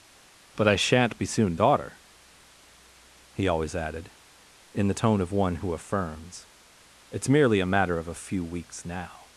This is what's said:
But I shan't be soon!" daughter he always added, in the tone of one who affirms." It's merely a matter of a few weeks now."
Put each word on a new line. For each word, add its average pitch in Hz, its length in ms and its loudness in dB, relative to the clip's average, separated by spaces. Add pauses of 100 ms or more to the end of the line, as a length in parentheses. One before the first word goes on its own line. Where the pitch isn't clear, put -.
(560)
But 104 120 4
I 104 80 6
shan't 123 420 2
be 101 80 -2
soon!" 95 300 2
daughter 101 460 2 (1300)
he 98 140 0
always 80 260 -2
added, 80 380 -8 (600)
in 101 160 0
the 95 60 0
tone 107 280 2
of 90 120 -4
one 92 240 0
who 90 160 -4
affirms." 82 760 -6 (640)
It's - 180 -6
merely 131 320 4
a 90 60 0
matter 92 320 2
of 82 80 -6
a 82 80 -10
few 92 300 -6
weeks 82 400 -10
now." 87 520 -12